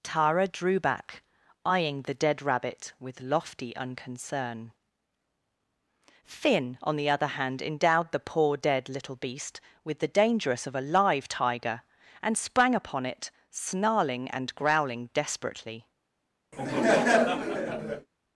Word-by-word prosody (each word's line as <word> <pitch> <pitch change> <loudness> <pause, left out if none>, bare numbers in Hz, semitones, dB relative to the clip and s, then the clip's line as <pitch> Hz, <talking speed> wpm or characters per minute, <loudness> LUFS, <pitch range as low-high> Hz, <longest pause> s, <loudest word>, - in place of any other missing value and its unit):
Tara 160 +4 +3
drew 180 +1 0
back, - - -2 0.4
eyeing 160 -7 +1
the 140 +1 -6
dead 150 +2 +1
rabbit 125 -3 -2
with 130 0 -13
lofty 130 -3 -3
unconcern. 125 -2 -7 1.5
Finn, 125 0 +1
on 155 0 -1
the 145 0 0
other 145 +1 +2
hand, 130 -2 -3
endowed 165 +2 +2
the - - -3
poor 150 -3 +2
dead 135 -3 0
little 135 0 -9
beast 130 +2 -8 0.2
with 155 -2 -6
the 155 - 0
dangerous 205 - +2
of 140 0 -8
a 135 - -1
live 175 -1 +3
tiger, 120 -1 -1 0.4
and 220 0 +1
sprang 250 +1 +4
upon 140 - -3
it, 125 - -6 0.2
snarling 185 - 0
and 130 -1 -5
growling 145 -5 +1
desperately. 120 -4 -4
145 Hz, 120 wpm, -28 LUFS, 130-160 Hz, 1.5 s, sprang